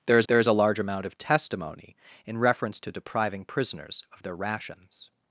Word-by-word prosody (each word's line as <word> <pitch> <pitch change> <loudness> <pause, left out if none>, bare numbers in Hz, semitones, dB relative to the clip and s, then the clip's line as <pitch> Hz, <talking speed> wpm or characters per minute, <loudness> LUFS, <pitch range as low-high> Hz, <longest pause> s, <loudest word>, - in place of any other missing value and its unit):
There 120 - +7
is 115 -1 +5
there 120 0 +6
is 115 0 +5
a 115 - +7
large 105 0 +4
amount 100 -2 -3
of 95 - -9
testimony - - -2 0.3
in 110 +1 -8
reference 120 -2 +2
to - - -9
depriving 100 -3 -4
prisoners - - -4
of - - -24
their 90 - -8
rations. 95 -1 -8
105 Hz, 190 wpm, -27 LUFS, 100-115 Hz, 0.3 s, There